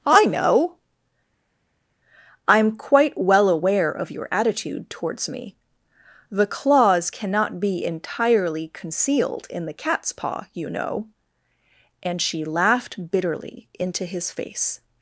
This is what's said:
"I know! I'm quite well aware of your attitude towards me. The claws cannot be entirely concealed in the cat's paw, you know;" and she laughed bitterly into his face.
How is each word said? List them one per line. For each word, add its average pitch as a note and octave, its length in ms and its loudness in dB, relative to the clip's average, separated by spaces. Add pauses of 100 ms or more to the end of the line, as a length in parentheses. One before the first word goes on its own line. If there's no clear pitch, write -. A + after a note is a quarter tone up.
"I F#4 200 8
know! F3+ 520 2 (1700)
I'm A3 280 4
quite D4 420 4
well G3 320 4
aware F3+ 420 2
of - 180 -8
your - 220 -10
attitude - 580 -4
towards - 380 -6
me. - 300 -12 (760)
The G3+ 140 2
claws G#3 640 4
cannot G3+ 520 -2
be F#3+ 240 -2
entirely E3+ 840 -2
concealed - 840 -4
in E3+ 160 -6
the D3+ 80 -8
cat's - 380 -4
paw, - 420 -6
you D#3 160 -8
know;" - 380 -6 (920)
and F3 220 -6
she D#3 220 -4
laughed F3+ 680 -2
bitterly - 640 -4
into F3+ 320 -4
his F3 240 -6
face. - 480 -8 (240)